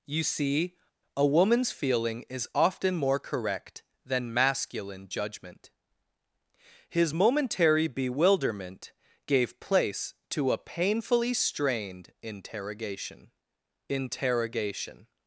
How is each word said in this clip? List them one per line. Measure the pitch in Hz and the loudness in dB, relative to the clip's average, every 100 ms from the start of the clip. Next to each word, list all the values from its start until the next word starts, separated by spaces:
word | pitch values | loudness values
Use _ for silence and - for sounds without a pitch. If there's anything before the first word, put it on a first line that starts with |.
You | - 156 | -4 -4
see, | 151 - 143 143 180 _ _ _ _ - | -2 -2 0 0 -2 _ _ _ _ 2
a | 143 | 4
woman's | 151 196 240 247 | 6 6 4 0
feeling | - 139 117 113 113 - | -2 0 2 0 -4 -8
is | 127 - | -10 -4
often | 139 175 - 185 180 | 2 2 2 -2 0
more | 139 135 | 0 0
correct | - 131 107 95 - - _ _ 127 | -2 -4 -2 -4 -8 -20 _ _ -4
than | 127 120 | -4 0
masculine | 117 131 135 - 117 98 95 98 | 2 2 0 -6 -6 -8 -10 -8
judgment." | 113 104 - 92 87 - _ _ _ _ _ _ _ _ _ - - _ | -4 -4 -6 -16 -18 -20 _ _ _ _ _ _ _ _ _ -20 -20 _
His | 165 170 | 2 2
momentary | 160 208 285 277 - 160 156 160 | 4 4 4 0 4 4 4 2
bewilderment | 127 127 127 180 190 135 104 92 92 - _ _ _ - | -2 -2 2 4 4 2 -2 -8 -10 -18 _ _ _ 0
gave | 135 123 - | 2 2 -6
place | - 190 113 95 - _ _ | 0 2 2 -4 -10 _ _
to | - 135 | -2 0
a | 113 | 0
painfully | - - 185 220 - 240 240 | -4 -2 0 0 0 0 2
strained | 240 - - 143 120 101 92 - _ | -2 -2 0 0 0 -4 -10 -16 _
interrogation | 113 101 - 107 101 107 110 98 - 76 - _ _ _ _ _ _ | -10 -10 -8 -8 -8 -6 -6 -6 -10 -12 -20 _ _ _ _ _ _
interrogation. | 135 131 - 131 120 117 113 104 - - 64 104 _ | -4 -4 -2 0 0 0 -2 -4 -6 -12 -14 -20 _